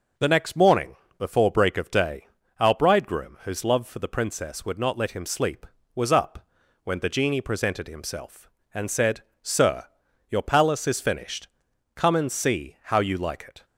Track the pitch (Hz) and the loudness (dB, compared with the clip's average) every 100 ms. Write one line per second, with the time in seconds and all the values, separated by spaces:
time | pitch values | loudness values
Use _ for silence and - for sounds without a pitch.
0 | _ _ 143 160 - 156 190 123 65 - | _ _ 0 0 -2 4 6 6 0 -14
1 | _ _ 95 - 104 107 98 - - 104 | _ _ -2 2 4 4 2 2 0 0
2 | 85 69 _ _ _ _ 113 110 165 202 | 0 -4 _ _ _ _ 2 4 4 4
3 | 143 80 67 - - 92 113 123 120 113 | 2 -6 -6 -12 -10 -4 0 0 0 -10
4 | 98 - 110 - 78 - - 92 127 120 | -6 -4 -4 -6 -10 -8 -8 -4 -4 -2
5 | 110 - 87 - 113 - - _ _ - | -6 -6 -10 -4 -4 -4 -20 _ _ -6
6 | 120 147 - - _ _ _ _ - 92 | 2 2 0 -14 _ _ _ _ -6 -4
7 | 110 - 139 139 - 107 104 90 80 78 | -2 -2 -2 -2 -4 -4 -4 -4 -12 -12
8 | - 80 - - _ _ _ 110 104 - | -10 -10 -12 -20 _ _ _ -8 -6 0
9 | 113 110 _ _ - - 117 62 - _ | 0 0 _ _ -6 2 2 2 -14 _
10 | _ _ _ 104 - 143 156 147 - 123 | _ _ _ -4 2 2 4 0 -4 -2
11 | - 78 - - - _ _ _ _ - | -2 -4 -8 -14 -14 _ _ _ _ -2
12 | 175 165 143 - 139 98 65 _ - 110 | 2 2 -2 -2 0 -2 -6 _ -2 0
13 | 101 92 87 71 - - _ | 0 -2 -4 -6 -16 -20 _